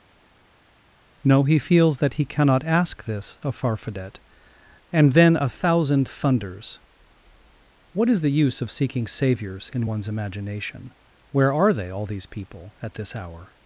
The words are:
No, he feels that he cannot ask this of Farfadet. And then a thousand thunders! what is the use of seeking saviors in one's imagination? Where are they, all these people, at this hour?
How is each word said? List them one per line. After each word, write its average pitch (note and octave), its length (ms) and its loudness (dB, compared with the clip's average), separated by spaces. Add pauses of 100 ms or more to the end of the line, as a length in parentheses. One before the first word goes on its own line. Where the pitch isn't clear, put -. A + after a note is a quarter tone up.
(1200)
No, C3+ 200 6
he D3 160 4
feels E3 380 4
that C#3 160 0
he C#3+ 120 -2
cannot C#3+ 380 2
ask E3 420 -2
this G#2 380 -8
of C3+ 120 -4
Farfadet. G#2 640 -6 (720)
And D3+ 220 6
then E3 220 6
a C#3 140 -2
thousand D3+ 580 0
thunders! G#2 720 -4 (1120)
what A3+ 160 2
is G3+ 120 2
the C#3+ 100 2
use C#3+ 300 2
of A2+ 100 -6
seeking B2 360 -2
saviors G#2+ 680 -2
in A#2+ 140 -2
one's G#2+ 240 -4
imagination? G#2 840 -8 (380)
Where C3+ 220 2
are F3+ 200 2
they, F#2+ 160 -4
all G2 160 -6
these G2 220 -8
people, F#2+ 560 -14
at A2+ 120 -10
this G#2+ 200 -8
hour? F2 380 -12 (120)